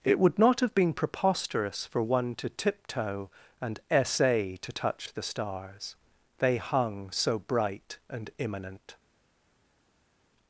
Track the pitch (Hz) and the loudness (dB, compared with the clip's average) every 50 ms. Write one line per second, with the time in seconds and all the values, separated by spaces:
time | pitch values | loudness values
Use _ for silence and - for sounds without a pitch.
0 | - - 202 196 185 175 - - 214 247 247 - 254 226 - 202 185 170 - - | 4 4 6 6 6 4 6 6 6 6 6 4 0 2 2 2 2 2 2 0
1 | - - - - - 190 185 - - - - 120 104 101 - - - - - 127 | -4 -4 -2 0 0 2 2 0 -6 -2 -2 -2 -2 -2 -4 -6 -10 -4 -2 -2
2 | 113 110 127 127 123 123 117 - - 120 _ - - 208 - _ _ - - 131 | 0 2 2 0 0 -2 -6 -6 -8 -8 _ -2 -2 -2 -2 _ _ -8 -6 -4
3 | 110 104 101 101 98 98 _ - - - _ _ 127 117 107 - _ _ 165 143 | -4 -2 -4 -6 -8 -10 _ -20 -20 -20 _ _ -6 -6 -6 -8 _ _ 2 2
4 | 123 - - - 139 131 120 110 101 95 92 92 - - - - - 117 - - | 4 2 2 2 4 4 4 2 0 -2 -6 -10 -12 -12 -8 -2 -2 -2 -2 -4
5 | - - - 110 104 - - 127 110 101 95 92 95 95 98 98 - - - _ | -12 -12 -10 -10 -8 -6 -6 -4 -6 -4 -6 -8 -10 -12 -14 -14 -14 -16 -16 _
6 | _ _ _ _ _ _ _ _ 127 127 127 113 - - - 135 123 113 101 101 | _ _ _ _ _ _ _ _ 2 2 2 0 -2 0 2 2 2 2 -2 -6
7 | 98 95 - - - 135 117 107 92 - 127 120 107 101 98 - _ _ - - | -10 -8 -6 -2 0 0 0 -2 -2 0 0 0 0 0 -4 -8 _ _ -18 -18
8 | _ _ 139 120 110 - _ - 139 110 101 98 92 95 95 98 _ - - _ | _ _ -10 -8 -8 -10 _ -6 -4 -4 -4 -6 -8 -10 -12 -14 _ -20 -20 _
9 | _ _ _ _ _ _ _ _ _ _ _ _ _ _ _ _ _ _ _ _ | _ _ _ _ _ _ _ _ _ _ _ _ _ _ _ _ _ _ _ _
10 | _ _ _ _ _ _ _ _ _ | _ _ _ _ _ _ _ _ _